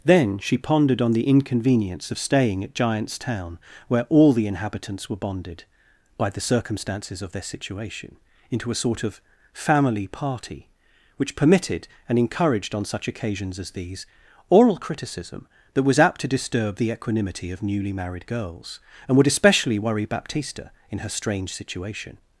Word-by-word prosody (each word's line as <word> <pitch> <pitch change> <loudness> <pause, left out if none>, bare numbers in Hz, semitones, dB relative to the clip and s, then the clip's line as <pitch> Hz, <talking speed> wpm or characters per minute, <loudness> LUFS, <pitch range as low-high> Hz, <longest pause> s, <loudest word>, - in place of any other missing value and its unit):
Then 155 - +5
she 125 +6 0
pondered 145 -3 +3
on 120 -1 +3
the 115 +2 +1
inconvenience 125 -7 +2
of - - -5
staying 115 -9 +2
at - - -12
Giant's 115 -3 -2
Town, 90 -8 -7 0.3
where 120 -1 +1
all 150 -2 +8
the 115 -3 0
inhabitants 100 0 -7
were 110 - -4
bonded, 95 -4 -8 0.5
by - - -1
the - - -9
circumstances 105 -4 -3
of 100 -4 -9
their - - -8
situation, - - -10 0.3
into 120 0 -4
a - - -4
sort 120 0 -1
of 105 -5 -6 0.3
family 130 -10 +2
party, 130 +1 -8 0.5
which - - -3
permitted 170 +6 +3 0.2
and 120 - +2
encouraged 120 - +1
on 105 -1 -3
such - - -6
occasions 100 -3 -6
as 95 - -9
these 95 -1 -10 0.4
oral 210 +1 +8
criticism - - -9 0.3
that 135 - +3
was 135 +1 +4
apt 155 - +6
to 145 - -2
disturb 125 -6 -2
the 115 -1 0
equanimity 105 -7 -4
of 90 - -10
newly 100 -1 -3
married 90 -1 -8
girls, 105 -8 -8 0.3
and 130 - +4
would 140 +1 +8
especially 145 - +5
worry 105 0 -2
Baptista 135 +5 -6 0.2
in - - -7
her - - -8
strange 95 -4 -4
situation. 100 +3 -9
110 Hz, 160 wpm, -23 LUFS, 100-135 Hz, 0.5 s, all